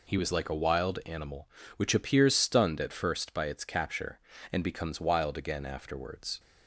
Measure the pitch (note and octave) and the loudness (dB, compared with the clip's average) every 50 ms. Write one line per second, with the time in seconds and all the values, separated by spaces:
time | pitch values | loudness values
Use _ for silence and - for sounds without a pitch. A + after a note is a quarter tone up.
0 | _ - G2 F#2+ F2+ - F2 E2+ D#2 - D#2 D#2 D#2+ D#2+ E2 E2+ F2+ F#2+ F#2 F2+ | _ -2 0 0 0 2 0 0 0 -2 -4 0 2 4 4 4 2 0 -2 -4
1 | - E2 E2 D#2+ D2+ C#2+ C#2+ C#2+ - _ _ - - - - - G2+ - - G#2 | -8 -8 -8 -6 -6 -8 -10 -12 -14 _ _ -20 -20 -20 -2 -2 0 2 2 0
2 | - - - C#3 C#3 C3+ C3 - - - - B2 A2 E2+ D#2 D2 D2 - - - | 2 4 6 8 8 8 6 4 0 4 6 6 6 6 2 -2 -4 -6 -6 -4
3 | - F2+ D#2 - - - _ - D#2 D2 D2 - - - - E2+ D#2+ - - - | -2 -2 -2 -2 -6 -6 _ -4 -2 -2 -4 -6 -10 -4 -2 -2 -2 -2 -4 -6
4 | - - - _ _ _ - - - - - F#2 E2+ F2 - - F2 E2 D#2 - | -6 -8 -10 _ _ _ -20 -18 -12 -4 -2 -2 -2 -2 -4 -2 -4 -4 -4 -2
5 | E2 E2 E2+ E2 D#2 D2+ D2 D#2 C#2+ D2+ D#2 D2 C#2 C2+ C#2 B1 - - D2+ C2+ | 0 2 2 2 2 0 -2 -4 -4 -4 -4 -4 -4 -6 -8 -10 -10 -10 -10 -8
6 | B1 - - - - - - - _ _ _ _ _ | -8 -10 -12 -10 -10 -10 -10 -10 _ _ _ _ _